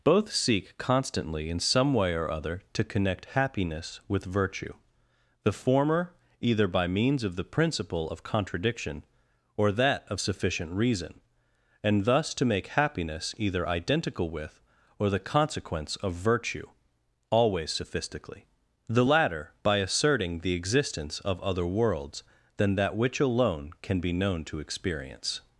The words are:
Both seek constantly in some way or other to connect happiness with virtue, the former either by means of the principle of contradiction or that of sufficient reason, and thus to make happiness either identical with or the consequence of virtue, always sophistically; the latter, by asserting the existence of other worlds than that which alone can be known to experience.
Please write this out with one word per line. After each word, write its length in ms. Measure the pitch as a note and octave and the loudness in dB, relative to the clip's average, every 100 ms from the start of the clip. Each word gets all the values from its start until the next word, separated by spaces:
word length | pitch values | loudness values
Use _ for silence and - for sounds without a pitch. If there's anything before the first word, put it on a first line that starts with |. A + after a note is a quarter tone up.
Both 300 | - F#3+ G#3+ | 6 4 4
seek 440 | - - G2+ - - | 0 2 2 0 -8
constantly 680 | - C3 C3 - D2 D#2 D#2 | 2 2 2 -4 -2 -4 -2
in 100 | E2+ | -2
some 340 | - B2+ C#3 | 2 4 4
way 200 | B2 F#2 | 4 2
or 160 | E2 D#2+ | 2 0
other 340 | D#2+ D#2 F2+ _ | -2 -4 -6 _
to 100 | - | -4
connect 500 | G#2+ G#2+ G2 F2+ - | -2 2 0 0 -2
happiness 680 | C3+ C3+ - F2 D#2 - - - | -2 0 0 -2 -4 -8 -16 -2
with 180 | G2 | -2
virtue, 480 | F#2 G2 F#2+ - - - _ _ _ _ _ _ | 0 0 0 -4 -12 -14 _ _ _ _ _ _
the 80 | G#2+ | -2
former 640 | - - C3+ D3 D#3+ F3 _ _ _ | 0 2 4 4 0 -2 _ _ _
either 280 | A#2+ G#2+ G2+ | 0 2 4
by 200 | F2+ F2 | 2 2
means 340 | F#2+ B2 C#3+ | 2 2 2
of 140 | G#2+ F2+ | -2 -4
the 80 | |
principle 680 | F2 - E3 - G2+ E2+ D#2+ | -4 0 0 -2 -4 -4 -4
of 140 | F2 | -6
contradiction 800 | - A2 F#2+ F2 A2 A#2 - D2 - _ _ _ _ - | -2 -2 -2 -2 -2 -2 -8 -8 -12 _ _ _ _ 0
or 160 | G#2 | 2
that 320 | G2+ C3+ A2+ - | 4 0 0 -4
of 140 | G2+ | -6
sufficient 540 | - F#2 F#2+ - E2 | -4 -2 -2 -2 -4
reason, 460 | F#2 B2 G2+ D#2 - _ _ _ _ _ _ | 0 0 0 -4 -14 _ _ _ _ _ _
and 220 | G#2+ G#2 | 2 2
thus 300 | G2+ C#3 D#3 | 4 2 0
to 100 | - | -2
make 220 | B2+ G2 - | 0 0 0
happiness 680 | - D3 - D#2+ D#2 - - | 0 0 -2 -4 -6 -8 -2
either 280 | G#2 F2+ E2 | -2 0 0
identical 600 | F2 E2 D3+ E3 - E2+ | -2 0 0 -2 -4 -4
with 320 | D#2 D#2 _ _ _ _ _ | -4 -10 _ _ _ _ _
or 100 | G2+ | 0
the 100 | G2 | 0
consequence 760 | - D3+ D3+ - - E2 D2+ - | 0 0 2 -2 -6 -6 -6 -4
of 160 | G2 | -4
virtue, 560 | F2 G2+ A#2 - D2+ - _ _ _ _ _ _ | -2 0 0 -2 -8 -12 _ _ _ _ _ _
always 400 | A2+ A#2 F#2 D#2 | 4 4 2 -4
sophistically; 720 | - - - - D#2 - - _ _ _ _ - | -6 -4 -6 -6 -12 -12 -18 _ _ _ _ 0
the 180 | A2+ | 2
latter, 500 | B2 D#3 C#3 D#2+ D2+ _ | 4 4 2 -4 -10 _
by 140 | G#2 G2+ | 0 2
asserting 640 | F#2+ - D3+ C3+ F2+ E2+ | 0 2 2 2 0 -2
the 120 | F#2 | -2
existence 680 | F2+ F2+ B2+ C#3 - D2 - | -2 2 0 0 -6 -8 -6
of 200 | G2+ F2+ | -4 -4
other 260 | G2 F2+ F2 | -2 -2 0
worlds 560 | G2 A#2 E2 C#2+ - _ _ _ - | 0 0 0 -6 -14 _ _ _ 0
than 180 | G2+ G2 | 2 4
that 220 | G2 G#2 | 0 2
which 240 | B2+ - | -2 2
alone 500 | C#3 A#2+ A#2+ D#2 D2 - | 2 4 2 0 -8 -12
can 220 | - F#2+ | -2 0
be 100 | F2 | 0
known 320 | F2 G2 F2 | 0 0 -2
to 160 | D2+ D#2+ | -4 -8
experience. 800 | D2 - G2 D#2 C2 A1+ - - _ | -8 -6 -4 -4 -8 -8 -8 -8 _